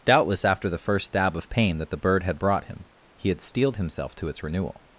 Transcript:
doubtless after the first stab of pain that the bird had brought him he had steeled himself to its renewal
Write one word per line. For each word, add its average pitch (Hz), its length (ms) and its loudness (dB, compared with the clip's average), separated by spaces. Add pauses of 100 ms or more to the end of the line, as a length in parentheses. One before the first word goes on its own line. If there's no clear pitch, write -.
doubtless 101 400 4
after 95 240 2
the 85 120 -2
first 101 300 0
stab 95 280 0
of - 140 -6
pain 101 280 2
that 78 120 -6
the 80 80 -4
bird 92 260 2
had 85 160 -2
brought 98 260 0
him - 200 -14 (300)
he - 120 -2
had 90 140 0
steeled 131 340 0
himself 80 400 -4
to 80 140 -4
its - 120 -10
renewal 82 400 -4 (160)